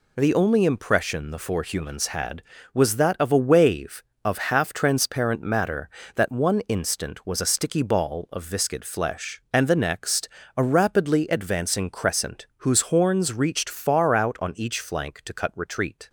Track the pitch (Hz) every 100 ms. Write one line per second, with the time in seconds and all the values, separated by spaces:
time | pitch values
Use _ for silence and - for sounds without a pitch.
0 | _ - 143 151 196 226 180 120 - 95
1 | - 80 73 78 - 87 78 92 76 71
2 | - 82 62 80 _ - - 123 127 110
3 | 156 - 127 139 127 165 156 76 69 -
4 | _ _ 107 98 - 127 151 - 147 135
5 | - 135 120 113 98 110 82 76 - -
6 | - - 110 123 156 208 - 101 80 -
7 | 76 - - 87 - - 156 160 110 101
8 | 76 80 - 92 82 95 - 71 - -
9 | 82 - - - _ 127 135 175 92 85
10 | - - - - - - 127 156 208 202
11 | 147 156 156 135 92 90 87 - 90 -
12 | 98 - - - - _ 135 123 - 165
13 | 180 190 160 113 147 - - - - 147
14 | 165 113 110 - 90 82 113 - - 82
15 | 71 - - - - - 85 - 92 -
16 | -